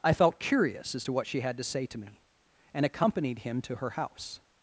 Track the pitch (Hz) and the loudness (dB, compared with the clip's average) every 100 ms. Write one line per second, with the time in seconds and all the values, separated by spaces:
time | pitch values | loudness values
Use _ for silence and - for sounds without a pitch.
0 | 160 156 170 - - 277 156 95 - 127 | 4 6 6 4 2 4 4 0 -6 -4
1 | - 131 117 139 127 123 123 139 131 117 | 0 0 0 -2 -2 -4 -4 -4 -4 -8
2 | 101 104 _ _ _ _ _ 143 151 - | -12 -18 _ _ _ _ _ 0 0 2
3 | 220 185 139 110 120 123 - 123 127 - | 0 2 -2 -4 -4 -4 -4 -6 -4 -4
4 | - - - - _ _ | -6 -8 -14 -14 _ _